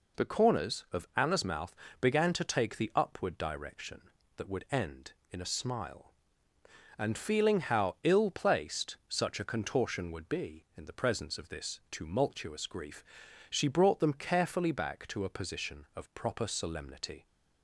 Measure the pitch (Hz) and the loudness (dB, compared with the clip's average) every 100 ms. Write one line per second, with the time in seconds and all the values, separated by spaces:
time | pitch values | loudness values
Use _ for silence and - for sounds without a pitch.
0 | _ - 117 - 226 117 90 - - 90 | _ -4 -2 4 6 6 0 -6 -6 -8
1 | - - 143 185 95 76 87 - - - | -2 0 2 2 0 -4 -6 -12 -20 0
2 | 127 147 170 170 135 - 113 - 110 - | 2 4 2 0 0 0 0 0 0 2
3 | 147 - 92 85 78 73 73 - - - | 0 -2 -6 -4 -6 -4 -10 -12 -14 -14
4 | _ _ _ - 92 92 - 135 87 65 | _ _ _ -12 -6 -6 -2 -2 -2 -8
5 | 65 _ _ 92 90 - 127 123 78 - | -20 _ _ -8 -6 -4 -4 -4 -6 -10
6 | - _ _ _ _ _ _ - - - | -20 _ _ _ _ _ _ -20 -18 -2
7 | 107 110 - 214 214 208 139 113 95 - | -2 0 2 4 6 4 4 4 4 2
8 | 151 190 214 - 202 120 78 - - - | 4 6 4 2 4 4 0 -6 -6 -10
9 | _ - - - 104 113 101 135 110 - | _ -2 -2 -2 -2 -2 2 2 2 -2
10 | 85 82 78 175 117 78 _ - 80 - | -6 -8 -4 -4 -4 -10 _ -14 -14 0
11 | 127 107 78 - 78 76 - - _ - | 0 0 -4 -10 -10 -10 -8 -10 _ -12
12 | 80 101 139 - - 76 - 92 76 - | -4 0 0 -2 -10 -10 -8 -8 -10 -12
13 | - - - - - - 147 151 196 - | -20 -20 -20 -20 -6 0 2 6 6 6
14 | 156 139 - 180 175 180 175 131 73 - | 2 2 2 2 2 0 0 0 -4 -6
15 | - 104 95 - 92 78 - 73 73 - | -8 -4 -4 -4 -6 -6 -8 -10 -14 -14
16 | - - 113 - 110 - 87 80 71 - | -12 -6 -4 -2 -4 -2 -4 -6 -8 -10
17 | - 71 _ _ _ _ | -10 -10 _ _ _ _